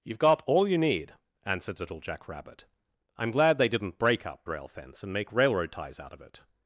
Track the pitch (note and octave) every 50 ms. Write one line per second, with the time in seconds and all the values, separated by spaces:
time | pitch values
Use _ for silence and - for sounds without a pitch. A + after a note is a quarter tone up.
0 | _ A#2 A2 - D3+ D#3 D#3 - - - C#3 F3+ G3+ G3+ F#3 E3 D#3+ D#3 A2+ E2
1 | C#2+ - - _ _ _ _ _ _ G2 F#2+ F2+ - - F2+ - F2 - F2+ D#2+
2 | - - E2 - - - E2 D2+ - - - - - _ _ _ _ _ _ _
3 | _ _ _ - A#2 A#2 A2+ C3+ D#3 D#3+ D#3 C3 C3 A2+ A2 A2 G#2+ F#2 E2 _
4 | A2+ A#2 A#2+ - - F2 C#2+ - _ F2 D#2+ D2 C2+ C2+ - - - B1+ C2+ -
5 | - G2 F#2+ G2+ G#2 - G#2+ A#2+ C3+ C#3 A2 F2+ E2+ D#2+ - F2 D#2 C#2 B1+ -
6 | C2+ C2 - C#2 C#2 - - - _ _ _ _ _